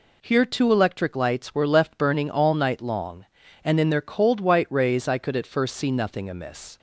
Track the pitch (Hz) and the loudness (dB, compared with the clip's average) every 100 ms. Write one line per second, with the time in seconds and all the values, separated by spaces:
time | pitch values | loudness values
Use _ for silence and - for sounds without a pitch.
0 | _ _ - 233 247 - 240 208 185 - | _ _ 0 2 2 0 2 4 2 2
1 | 165 135 123 123 - 147 147 156 160 - | -4 0 0 -2 -4 -2 4 4 2 -2
2 | 143 147 147 139 156 156 135 123 120 107 | 0 0 -2 0 0 2 -2 -2 -4 -6
3 | 87 87 98 _ - - 151 160 156 147 | -6 -12 -20 _ -20 -10 -2 0 2 0
4 | - - 214 226 185 170 - 139 127 123 | -4 0 0 2 2 2 2 0 0 0
5 | 143 131 - 131 - 135 131 - 139 127 | -2 -4 -4 -6 -4 -4 -4 -4 -4 -2
6 | 107 110 98 90 78 - - - | -4 -6 -10 -10 -14 -16 -20 -20